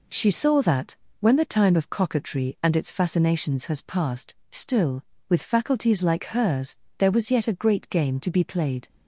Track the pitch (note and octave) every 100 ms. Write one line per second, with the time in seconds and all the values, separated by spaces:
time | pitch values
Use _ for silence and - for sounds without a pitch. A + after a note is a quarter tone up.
0 | _ - G#3+ - D4 D4 F#3+ C3 - -
1 | - _ G#3 C#4 D#4+ G#3+ G3+ F3 - -
2 | F#3 D3 - C#3 B2+ - E3+ D#3+ - -
3 | F3+ F3 E3 E3 - C3+ - D3+ - F#3
4 | D3 B2+ - - _ - - B3 D#3 C3
5 | _ - _ F3 - A#3 - C4 A#3 G3
6 | F3+ E3 - A#3 G#3+ C3+ C3 - - _
7 | G3 G#3 - B3+ A3+ F#3 A3 G#3 - E3+
8 | C#3+ C3 - F3+ E3+ F3+ D3 B2+ - _